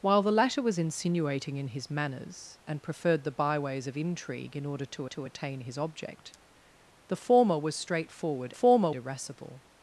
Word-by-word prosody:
While 200 +1 +6
the 210 - +3
latter 250 +6 +4
was 225 -7 +1
insinuating 155 -4 -1
in 140 -1 -5
his 130 -1 -8
manners, 150 +4 -6
and 150 -2 -6
preferred 160 -1 +1
the 150 - -3
byways 145 -1 -1
of 140 - -7
intrigue 160 -4 -5
in 145 -1 -6
order 140 -1 -5
to 145 +1 -9
to 135 +3 -9
attain 135 0 -8
his 125 +2 -10
object, 155 +1 -8 0.7
the - - -2
former 245 -9 +6
was 150 0 -2
straightforward 160 -6 -3
former 245 -8 +6
irascible. 130 0 -10
150 Hz, 165 wpm, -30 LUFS, 140-175 Hz, 0.7 s, While